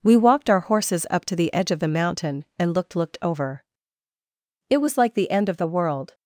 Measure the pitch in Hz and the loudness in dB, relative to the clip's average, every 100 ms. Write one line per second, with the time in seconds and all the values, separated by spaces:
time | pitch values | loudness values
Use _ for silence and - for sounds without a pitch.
0 | 208 233 240 285 - 190 - 214 - 175 | 6 6 6 2 2 0 2 -2 0 -4
1 | - 180 - 175 170 - 180 160 160 160 | -2 -6 -4 -2 0 0 -2 -2 -2 -2
2 | 170 170 175 156 - - 175 175 175 170 | -2 -4 -6 -8 -12 -4 -2 -2 -4 -4
3 | 165 - 175 156 135 135 _ _ _ _ | -4 -4 -6 -4 -6 -8 _ _ _ _
4 | _ _ _ _ _ _ _ 285 294 - | _ _ _ _ _ _ _ 0 0 0
5 | 240 - 185 196 202 170 165 180 170 139 | 0 0 0 0 0 -2 -2 -2 -2 -4
6 | 175 _ | -8 _